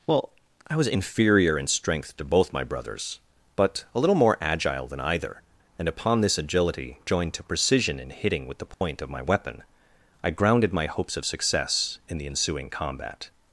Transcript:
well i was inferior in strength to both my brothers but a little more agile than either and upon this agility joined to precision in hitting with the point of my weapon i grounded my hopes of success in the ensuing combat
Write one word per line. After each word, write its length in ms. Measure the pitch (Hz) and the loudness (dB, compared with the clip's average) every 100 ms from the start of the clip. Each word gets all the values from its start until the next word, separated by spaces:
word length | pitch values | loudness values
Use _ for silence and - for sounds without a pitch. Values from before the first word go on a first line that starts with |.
| - | 2
well 240 | 156 - _ _ _ - | 0 0 _ _ _ -4
i 80 | |
was 120 | 156 139 | 0 2
inferior 720 | 95 92 - 110 104 85 76 | 0 -2 2 6 8 6 2
in 80 | 69 | -2
strength 480 | - - 80 - - | -2 -2 -4 -6 -12
to 60 | |
both 300 | 71 87 90 | 2 4 4
my 100 | 67 | -2
brothers 560 | 65 65 58 52 - - _ _ _ | -4 -6 -8 -10 -10 -12 _ _ _
but 300 | - 98 - - | 0 0 0 -6
a 60 | 117 | 0
little 160 | 160 | 2
more 220 | 190 113 - | 6 6 4
agile 480 | 78 82 80 67 65 | 0 0 -2 -4 -6
than 120 | 67 | -6
either 420 | 69 85 - - _ _ _ - | -2 -2 -4 -10 _ _ _ -4
and 100 | 87 | -4
upon 340 | - 117 117 | -2 0 2
this 160 | 104 - | 2 0
agility 640 | 76 90 87 78 64 - | 0 2 2 0 -10 -12
joined 280 | - 90 85 | -2 0 0
to 100 | - | -6
precision 540 | - 82 - 135 107 69 | -6 -2 2 2 2 -4
in 120 | 65 | -10
hitting 360 | - 101 82 65 | -4 -2 -2 -4
with 120 | - | -12
the 60 | - | -12
point 360 | - 87 69 | -6 -6 -4
of 80 | 71 | -8
my 120 | 65 | -6
weapon 420 | 67 101 - 57 - _ _ _ _ _ | 0 0 -2 -14 -20 _ _ _ _ _
i 80 | 87 | -4
grounded 420 | 82 104 120 107 | 2 4 4 4
my 140 | 87 78 | 2 -2
hopes 300 | - 90 - | -4 -4 -6
of 100 | |
success 760 | - - - 80 64 - - - - | -6 -4 -2 -2 -2 -2 -4 -8 -8
in 100 | 80 | -8
the 80 | 71 | -6
ensuing 420 | 69 - 73 64 | -4 -2 -4 -8
combat 640 | - 73 67 53 - - _ _ | -6 -6 -6 -12 -14 -20 _ _